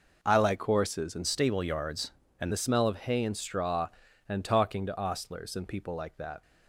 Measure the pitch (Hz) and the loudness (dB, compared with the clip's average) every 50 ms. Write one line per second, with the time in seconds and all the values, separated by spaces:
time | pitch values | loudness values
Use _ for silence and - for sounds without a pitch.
0 | _ _ _ _ _ 101 107 110 107 101 98 - - - 107 104 98 - - 85 | _ _ _ _ _ 4 6 6 6 6 2 0 2 2 4 4 4 2 0 -4
1 | 80 82 - 85 87 - - - 143 131 104 95 90 82 80 76 73 78 76 - | -4 -4 -4 -4 -4 -4 0 2 2 2 2 0 0 0 -2 -2 -2 -4 -4 -6
2 | - - - _ _ _ _ _ 87 92 101 - - 127 123 120 117 110 98 95 | -8 -8 -10 _ _ _ _ _ -2 -2 -2 0 0 2 4 4 4 2 0 -2
3 | - 127 120 123 117 110 104 - - - - 98 87 90 87 85 82 - - - | -4 -2 0 0 0 -2 -2 -4 -8 -4 -2 -2 0 0 0 0 -2 -2 -6 -20
4 | - - _ _ _ - 101 98 92 - 117 113 107 - - 98 98 95 - - | -20 -20 _ _ _ -4 -4 -4 0 4 4 4 4 4 0 -4 -4 -4 -4 -4
5 | 101 92 92 - - - 87 82 - - - 92 90 - - 98 - - 85 80 | -4 -4 -4 -6 -8 -10 -12 -12 -12 -8 -8 -8 -8 -6 -8 -8 -6 -6 -6 -6
6 | 80 80 _ - 78 76 76 - _ _ _ _ _ | -6 -8 _ -10 -10 -10 -10 -12 _ _ _ _ _